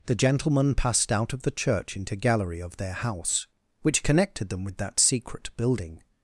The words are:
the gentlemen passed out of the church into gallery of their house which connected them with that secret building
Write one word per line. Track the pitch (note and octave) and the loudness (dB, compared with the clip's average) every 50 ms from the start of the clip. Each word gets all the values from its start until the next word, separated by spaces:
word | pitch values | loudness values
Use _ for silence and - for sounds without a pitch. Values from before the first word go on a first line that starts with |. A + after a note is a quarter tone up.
| _ | _
the | - B2 | -2 0
gentlemen | G2 C3 C3 C#3 C3+ - D#3+ C#3+ C3+ C#3 C#3+ C3 | 2 4 4 4 2 2 2 4 4 4 4 4
passed | - - B2+ A2 - - - | 2 2 2 2 2 2 2
out | A#2 G#2 A#2 - - | 0 0 0 -2 -4
of | B2+ - | -4 -4
the | C#3 | -4
church | - - - C#3 A2+ F2+ - - - | -4 -2 0 0 0 0 -2 -6 -8
into | G#2 F#2+ - A2 | -8 -6 -6 -6
gallery | G2 G2 B2 A#2 A2 G2 F2 E2+ E2+ | 0 2 2 2 2 0 -4 -6 -8
of | F2 F2 - - | -10 -10 -10 -8
their | G2 F#2 F#2 | -8 -8 -6
house | - A#2+ A#2+ G#2 F2 E2 - - - - _ _ _ _ _ _ _ | -4 -4 -4 -4 -4 -6 -4 -4 -4 -4 _ _ _ _ _ _ _
which | - D#3 C#3+ - | -2 0 0 2
connected | - - D3 E3+ G3+ G3+ - - G#2+ F#2 | 2 4 4 4 4 2 -2 -8 -6 -4
them | G2+ F#2 F#2 | -4 -6 -6
with | G2 F#2 - | -8 -6 -6
that | G2+ F#2+ - - | -8 -4 0 2
secret | - - C3+ A#2+ - - - - - - - | 2 2 2 0 -4 -8 -14 -12 -12 -12 -6
building | - A#2 B2+ B2+ G2+ F2+ D#2+ D#2+ - _ _ _ _ | -2 0 0 0 0 -2 -8 -12 -16 _ _ _ _